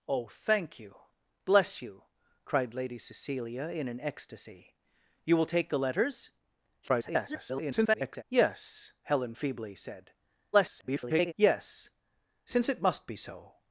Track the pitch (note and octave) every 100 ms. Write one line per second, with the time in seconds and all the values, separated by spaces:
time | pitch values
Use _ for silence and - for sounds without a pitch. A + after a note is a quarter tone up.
0 | - C3+ A2+ - - G#3+ E3 - G#2 -
1 | _ _ _ _ - G3 F3+ - A#2 F#2+
2 | _ _ _ _ - C#3 B2+ A#2+ B2+ A#2+
3 | - - - C3+ A#2 B2 D#3+ F3+ C3 A#2+
4 | D3 - - A2 - F#2 - _ _ _
5 | _ _ - E3 E3 E3+ E3 C#3 C3 C#3
6 | C4+ - - _ _ _ _ _ - B2
7 | - D#3 G2+ D4 - C3+ D3+ C3 A3 A3
8 | B2+ - - B3 C#3 F#2 - - - _
9 | - C#3+ A#2+ A#2 C#3+ A#2 G#2+ G2 - G2
10 | F#2+ _ _ _ _ G3+ F3+ - - C3+
11 | B2 D#3+ F3+ - G3+ G#2 - - - _
12 | _ _ _ _ - B3 A#3+ A3 F3+ -
13 | - G#2+ - F#2 F#2 _ _